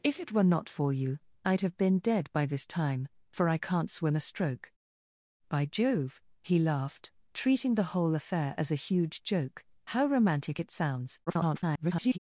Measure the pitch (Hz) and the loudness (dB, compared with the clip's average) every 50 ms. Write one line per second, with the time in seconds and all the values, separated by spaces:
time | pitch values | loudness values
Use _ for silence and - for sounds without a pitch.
0 | - 294 285 - 359 - 214 214 190 180 175 160 - - - - 147 139 139 135 | 0 -2 -2 -2 -10 -2 2 4 6 6 4 4 0 -6 -4 -2 -2 0 0 -2
1 | 131 131 135 151 _ - - _ - 185 190 190 196 180 180 - 196 190 190 185 | -2 -4 -4 -6 _ -20 -20 _ 0 0 0 2 0 -2 0 0 2 2 2 2
2 | - 226 226 202 147 - - 151 147 139 143 139 - - - 175 156 143 135 127 | 2 0 0 0 -2 -2 0 0 0 0 -2 -4 -4 -4 -2 -2 0 0 0 -2
3 | 131 - _ - - _ - - 175 165 160 160 - - 180 170 160 - - - | -4 -8 _ -20 -20 _ -2 0 2 2 2 0 0 0 0 0 0 -2 -4 -2
4 | 165 156 147 156 - - - - 190 147 123 - - - _ _ _ _ _ _ | 0 0 0 0 -2 -4 -4 -2 -2 -2 -2 -6 -12 -20 _ _ _ _ _ _
5 | _ _ _ _ _ _ _ _ _ _ - 143 143 147 - - 226 262 262 170 | _ _ _ _ _ _ _ _ _ _ -2 -2 -2 -2 -2 0 0 2 2 0
6 | 135 131 - - _ - - _ _ - 175 170 160 160 151 139 135 139 - - | -2 -4 -6 -14 _ -20 -20 _ _ 2 2 4 4 4 2 0 -2 -4 -8 -14
7 | - - _ - _ _ _ - - 262 262 247 - 262 233 220 190 165 - 185 | -20 -20 _ -20 _ _ _ -2 2 2 2 2 2 0 0 0 0 0 0 0
8 | 170 165 160 151 - - 185 170 147 139 - - 160 - 156 143 - - 196 180 | 2 2 0 0 -2 -2 -2 -2 -2 -2 -2 -4 -2 -2 -2 -4 -2 0 0 0
9 | 170 160 - - _ - 208 175 139 131 _ - _ _ - - _ - - 247 | 0 0 -4 -8 _ -4 -2 -2 -2 -4 _ -16 _ _ -20 -20 _ -6 -2 0
10 | 285 285 285 254 220 190 151 143 - - 147 - 165 - - - 170 147 135 123 | 0 2 4 4 4 4 4 2 -2 -4 -4 -6 -6 -6 -2 -2 0 0 0 -2
11 | 127 131 - - _ 170 - 165 165 160 151 - - 165 147 - 156 170 180 170 | -6 -8 -10 -8 _ -4 -2 0 0 0 0 0 0 -2 -2 0 -2 -2 -2 0
12 | - 247 - - _ | 0 0 -2 0 _